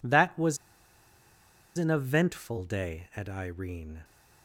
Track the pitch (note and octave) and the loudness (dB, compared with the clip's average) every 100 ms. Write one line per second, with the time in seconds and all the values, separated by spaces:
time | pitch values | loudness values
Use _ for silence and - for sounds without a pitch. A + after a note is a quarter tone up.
0 | B2 C#3+ F3 - D#3+ D3 _ _ _ _ | 6 4 4 2 0 0 _ _ _ _
1 | _ _ _ _ _ _ _ E3+ D#3+ D#3 | _ _ _ _ _ _ _ -2 2 2
2 | C3 D3+ F3 - - A#2 F2 G2+ F2+ E2 | 4 4 2 0 -8 -8 -4 -4 -2 -6
3 | F2 - G2 F#2+ F2+ E2+ F#2 E2+ D#2 D#2+ | -10 -10 -8 -6 -8 -6 -8 -8 -10 -14
4 | D#2+ _ _ _ | -18 _ _ _